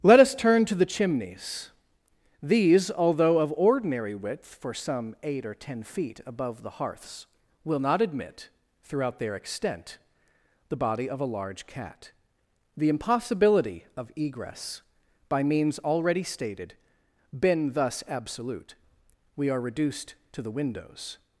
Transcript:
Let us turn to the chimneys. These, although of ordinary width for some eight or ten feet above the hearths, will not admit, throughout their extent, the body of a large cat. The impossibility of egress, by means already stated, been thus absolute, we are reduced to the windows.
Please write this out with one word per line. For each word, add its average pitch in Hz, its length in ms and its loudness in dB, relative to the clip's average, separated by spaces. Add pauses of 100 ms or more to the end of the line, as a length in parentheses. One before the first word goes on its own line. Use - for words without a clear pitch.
Let 220 160 12
us 269 140 10
turn 226 320 4
to 220 80 -2
the 175 140 4
chimneys. 127 800 -4 (720)
These, 185 480 6
although 165 480 4
of 156 180 2
ordinary 156 600 2
width 104 320 -8
for - 260 -10
some 117 480 -6
eight 139 240 -6
or 104 80 -8
ten 117 300 -10
feet - 420 -8
above 120 380 -8
the 110 160 -12
hearths, - 480 -10 (360)
will 156 160 -2
not 143 220 2
admit, 147 480 -6 (320)
throughout 131 380 -4
their 107 160 -4
extent, - 640 -8 (680)
the 151 60 -4
body 120 320 -2
of 139 140 -6
a 131 100 -4
large 98 360 -8
cat. - 460 -14 (600)
The 151 140 0
impossibility 196 960 0 (100)
of 120 200 -12
egress, 127 680 -8 (480)
by 139 140 0
means 151 340 0
already 170 460 -2
stated, 98 500 -8 (680)
been 160 340 2
thus 131 340 -2
absolute, 120 680 -8 (640)
we 143 160 -2
are 131 100 -2
reduced 131 540 -4 (160)
to - 100 -10
the 110 100 -8
windows. 123 680 -8 (200)